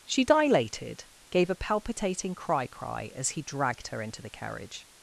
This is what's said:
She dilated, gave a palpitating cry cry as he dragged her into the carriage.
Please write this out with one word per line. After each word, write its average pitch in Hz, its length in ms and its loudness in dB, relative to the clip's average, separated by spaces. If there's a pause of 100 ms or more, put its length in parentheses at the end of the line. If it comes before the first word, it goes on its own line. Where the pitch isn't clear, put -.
She - 200 2
dilated, 202 800 4 (240)
gave 180 200 4
a 190 60 0
palpitating 202 800 -2
cry 139 340 0
cry 113 480 -8
as 135 160 -4
he 156 100 -4
dragged 135 460 -2
her 117 140 -6
into 110 200 -8
the 110 80 -12
carriage. - 580 -10 (160)